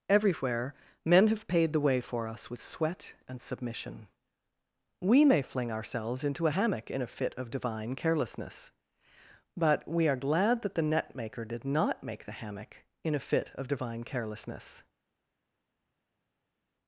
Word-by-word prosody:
Everywhere 140 Hz, -, +3 dB, 0.3 s
men 180 Hz, +5 st, +9 dB
have 220 Hz, 0 st, 0 dB
paid 165 Hz, -3 st, +3 dB
the 155 Hz, -, +4 dB
way 135 Hz, -4 st, +3 dB
for 120 Hz, -2 st, -4 dB
us 115 Hz, +1 st, -8 dB
with 120 Hz, -1 st, -7 dB
sweat 160 Hz, +3 st, -3 dB
and 130 Hz, -1 st, -9 dB
submission. 115 Hz, -, -6 dB, 0.9 s
We 240 Hz, +11 st, +7 dB
may 270 Hz, -, +7 dB
fling 125 Hz, -2 st, -4 dB
ourselves 110 Hz, +4 st, -3 dB
into 145 Hz, +4 st, 0 dB
a 155 Hz, -, +4 dB
hammock 190 Hz, -, 0 dB
in 135 Hz, -, -2 dB
a 125 Hz, -, -2 dB
fit -, -, -3 dB
of 130 Hz, -2 st, -6 dB
divine 120 Hz, -2 st, -3 dB
carelessness. 160 Hz, -5 st, -2 dB, 0.8 s
But 160 Hz, -4 st, +3 dB
we 165 Hz, 0 st, +3 dB
are 140 Hz, -, +3 dB
glad 185 Hz, -, +2 dB
that 200 Hz, -2 st, -4 dB
the 165 Hz, -, +2 dB
net 155 Hz, -3 st, 0 dB
maker 115 Hz, -1 st, -6 dB
did 120 Hz, +2 st, -7 dB
not 140 Hz, +3 st, +1 dB
make -, -, -8 dB
the -, -, -9 dB
hammock 105 Hz, 0 st, -11 dB, 0.2 s
in 160 Hz, -2 st, 0 dB
a 145 Hz, -, +1 dB
fit -, -, -1 dB
of 135 Hz, 0 st, -6 dB
divine 120 Hz, -4 st, -3 dB
carelessness. 115 Hz, -5 st, -6 dB
135 Hz, 155 wpm, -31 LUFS, 120-165 Hz, 0.9 s, men